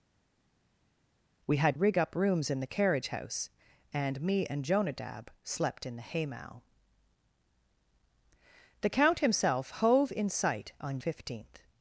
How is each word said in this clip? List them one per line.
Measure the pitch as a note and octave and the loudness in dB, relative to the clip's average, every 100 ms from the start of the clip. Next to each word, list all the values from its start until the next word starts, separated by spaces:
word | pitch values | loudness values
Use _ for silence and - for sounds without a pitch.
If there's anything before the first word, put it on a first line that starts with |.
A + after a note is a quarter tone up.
| _ _ _ _ _ _ _ _ _ _ _ _ _ _ - | _ _ _ _ _ _ _ _ _ _ _ _ _ _ -2
We | D3 | 2
had | D#3 | 2
rig | C#3 G3+ F3+ | 4 2 2
up | D#3+ | -2
rooms | E3 G3 F3 D3 | 0 0 0 0
in | C3+ | -4
the | C3 | -4
carriage | - G3+ C#3+ - | 0 2 2 -2
house, | - - - - _ _ _ _ | -8 -6 -8 -8 _ _ _ _
and | D3 C#3 C3+ | -4 -2 -2
me | E3+ G3 F3 | 0 0 0
and | C#3+ | -4
Jonadab | C3+ G3 G3 - A2+ A2 A2 - | 0 0 0 -4 -8 -10 -14 -16
slept | - - D3+ - C3 | -10 -2 -2 -2 -10
in | A#2 | -10
the | |
haymow. | A2+ E3 D3+ A#2 - A#2 _ _ _ _ _ _ _ _ _ _ _ _ _ _ _ _ _ _ _ - - _ | -6 -4 -4 -6 -12 -14 _ _ _ _ _ _ _ _ _ _ _ _ _ _ _ _ _ _ _ -20 -20 _
The | G#3 | 0
count | - D4 F4 | 4 4 6
himself | C4 - F3+ C3 C3+ | 2 4 2 2 -2
hove | - A3+ C4 C#4+ | 2 6 6 4
in | - G3+ | 0 -2
sight | - F3+ A2 - - | 0 0 -2 -8 -10
on | C#3+ C3+ | -6 -2
Fifteenth. | E3 D3+ - A#2 - - _ _ | -4 -4 -8 -10 -12 -20 _ _